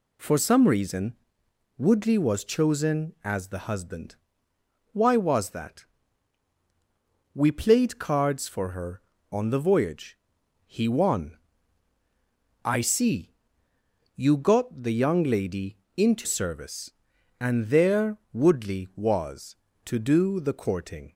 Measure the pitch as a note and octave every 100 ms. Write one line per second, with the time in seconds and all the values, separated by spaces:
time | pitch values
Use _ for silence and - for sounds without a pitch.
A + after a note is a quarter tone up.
0 | _ _ - D3 - B3 A#3 G#2 G2 F#2
1 | G2+ - _ _ _ _ _ - D3 A3+
2 | G#3+ A3 C3+ G2+ - - D#3 D3 D#3 D#3
3 | D#3 _ G#2 G#2 F#2 F#2+ - G2+ F2 E2+
4 | E2 _ _ _ _ _ _ _ _ G3+
5 | A#3+ A#3+ F3 B2+ - F2 D2+ - _ _
6 | _ _ _ _ _ _ _ _ _ _
7 | _ _ _ C3+ D3 D3 A3 A#3 B3 -
8 | - C#3+ C#3+ C#3 - - F#2 F2+ F2 F2+
9 | _ _ _ G2+ A2 C3+ D#3+ G3 F#2 D2
10 | - _ _ _ _ _ _ - A#2 B2+
11 | F#3+ A2 D2+ - _ _ _ _ _ _
12 | _ _ _ _ _ _ - A#2 A#2+ -
13 | A#3+ A#2 - _ _ _ _ _ _ _
14 | _ - C3 D3 C3+ A3+ B3 C#3+ A#2+ A2+
15 | C3+ F3 D3+ G#2+ F#2+ G2 G2 - _ -
16 | A3+ A3 - - F2+ D2 C#2 - - _
17 | _ _ _ _ B2 A#2+ G#2+ D3+ F3+ G#3
18 | G#3+ G#3+ _ A2+ D#3 C#3+ G2+ F#2+ F#2 -
19 | G#2+ G2 D2+ C2+ - - _ _ - A#2
20 | A2 D#3 F#3+ F#3+ C#3 - - F#2 - D#2+
21 | C#2+